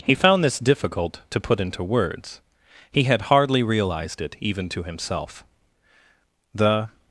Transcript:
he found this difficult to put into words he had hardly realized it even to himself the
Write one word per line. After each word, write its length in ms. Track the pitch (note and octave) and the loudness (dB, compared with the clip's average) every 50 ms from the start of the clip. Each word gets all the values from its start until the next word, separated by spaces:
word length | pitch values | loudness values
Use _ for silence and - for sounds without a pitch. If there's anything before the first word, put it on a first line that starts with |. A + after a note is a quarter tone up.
| - | 2
he 120 | - A#3 | 2 2
found 280 | - - F#3 G3 F#3+ E3 | 4 6 4 4 4 2
this 160 | C3+ - - | 0 -2 0
difficult 600 | A#2 B2+ C#3 - - F2 - F#2 E2+ E2 - - _ _ | 2 2 2 2 0 -6 -2 -4 -4 -4 -6 -12 _ _
to 100 | - G#2+ | -6 -6
put 200 | - - A#2+ G2+ | 0 0 -2 0
into 240 | F#2+ F#2 - - F#2 | 0 -6 -6 -8 -6
words 580 | F2+ A#2 B2 F#2+ - - - - - - - _ _ _ _ _ _ - - - _ | -2 -2 -2 -2 -2 -4 -10 -14 -18 -20 -20 _ _ _ _ _ _ -20 -20 -20 _
he 120 | - D3 C3 | 0 0 2
had 260 | C3 B2 G#2+ G2 - | 2 2 0 4 4
hardly 320 | C#3+ C#3 C#3+ C3+ C3+ B2+ | 4 4 4 4 2 0
realized 580 | A#2+ A2 A2+ A2 G2+ F#2 E2+ D#2+ D2+ - - - | 2 2 2 0 0 0 -2 -4 -6 -8 -8 -8
it 160 | E2 C#2+ - - | -8 -10 -8 -6
even 260 | F2 F#2+ F#2+ F#2+ F#2 F2 | -6 -4 -4 -4 -6 -6
to 120 | - G2 | -6 -8
himself 640 | E2+ F2 E2 D#2 - - F#2 D#2+ C#2+ - - - - _ _ _ _ _ _ _ _ _ _ _ _ _ _ _ _ _ _ _ _ _ _ | -8 -8 -10 -10 -8 -6 -6 -6 -6 -10 -14 -20 -20 _ _ _ _ _ _ _ _ _ _ _ _ _ _ _ _ _ _ _ _ _ _
the 340 | G#2 G#2+ G#2+ G#2+ G#2+ A2 G#2+ _ _ _ _ | 2 2 2 2 0 -2 -6 _ _ _ _